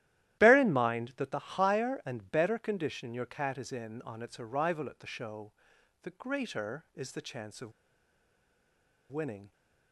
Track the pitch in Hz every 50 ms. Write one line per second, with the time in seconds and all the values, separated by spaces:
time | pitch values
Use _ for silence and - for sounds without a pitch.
0 | _ _ _ _ _ _ _ _ 208 226 254 285 269 214 147 127 120 117 117 117
1 | 117 123 - - 139 - - 143 - - - - 190 196 202 214 233 247 269 -
2 | - 135 127 113 98 95 - 151 165 185 226 220 - - 208 190 160 127 - -
3 | - 120 117 123 120 - - - 143 135 131 139 120 - 135 123 117 110 110 120
4 | - 131 113 113 117 120 - - 123 110 123 139 156 170 175 151 143 117 - _
5 | - - - - 127 107 107 107 104 107 _ _ _ _ _ _ _ _ _ _
6 | - 180 - _ - 254 277 285 247 - - 110 107 104 123 156 - _ _ -
7 | 135 - - 147 - - - 123 107 107 98 - 131 110 - _ _ _ _ _
8 | _ _ _ _ _ _ _ _ _ _ _ _ _ _ _ _ _ _ _ _
9 | _ _ 127 151 160 135 107 98 101 104 _ _ _ _ _ _ _ _